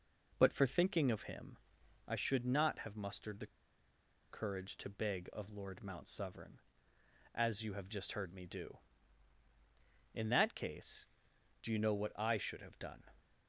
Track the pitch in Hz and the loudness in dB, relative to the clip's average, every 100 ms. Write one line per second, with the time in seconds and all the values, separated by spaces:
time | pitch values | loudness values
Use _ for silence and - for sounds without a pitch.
0 | _ _ _ - 131 - 135 - 190 170 | _ _ _ 6 6 8 4 6 4 4
1 | 139 110 - - - 127 - - - - | 2 2 -4 -8 -10 -14 -20 -20 -20 -20
2 | - 113 - 135 123 139 156 - - 104 | -4 -2 2 2 4 4 2 0 -8 -4
3 | 101 - 110 101 113 _ _ _ _ _ | -4 -4 -6 -6 -10 _ _ _ _ _
4 | _ _ _ - 107 98 95 - 101 98 | _ _ _ -4 -2 -2 -4 -6 -8 -2
5 | 107 95 90 - 101 104 98 92 101 87 | 0 0 -4 -6 -6 -6 -6 -6 -6 -6
6 | 73 - 95 92 87 - _ _ _ _ | -4 -2 -4 -6 -14 -16 _ _ _ _
7 | _ - - - 117 107 110 101 95 101 | _ -20 -10 0 2 2 -2 -2 -4 -4
8 | - 107 92 95 90 95 78 - - _ | -2 -4 -4 -6 -6 -6 -6 -10 -20 _
9 | _ - - - - _ - - - - | _ -20 -20 -20 -20 _ -20 -20 -20 -20
10 | - - 110 127 220 - 95 78 - - | -10 -4 2 4 2 0 -6 -4 -8 -10
11 | - _ _ _ _ _ - 110 110 104 | -12 _ _ _ _ _ 0 2 4 2
12 | 104 - 110 113 - 78 92 - 76 - | -2 0 2 2 0 -6 -12 -10 -10 -10
13 | - - _ - | -18 -20 _ -20